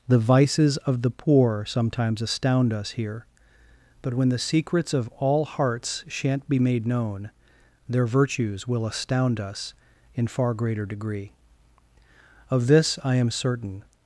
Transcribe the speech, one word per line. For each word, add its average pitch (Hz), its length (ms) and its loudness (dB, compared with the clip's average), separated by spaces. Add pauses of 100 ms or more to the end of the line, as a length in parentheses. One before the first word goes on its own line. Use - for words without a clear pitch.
The 127 100 6
vices 135 600 4
of 127 240 -2
the 123 100 0
poor 117 540 2
sometimes 113 560 -2
astound 127 520 0
us 104 180 -8
here; 110 340 -8 (760)
but 127 120 -4
when 127 160 2
the 123 80 2
secrets 160 560 0
of 123 140 0 (120)
all 143 260 0
hearts - 640 -4
shan't 139 420 -4
be 135 100 2
made 123 280 2
known, 107 420 -4 (580)
their 123 180 0
virtues 117 600 0
will 120 180 -2
astound 127 540 -2
us 101 340 -10 (420)
in 117 120 0
far 120 260 -2
greater 110 320 -2
degree. 104 480 -8 (1160)
Of 127 180 0
this 156 360 4
I 127 120 0
am 123 160 2
certain. 113 520 -6 (220)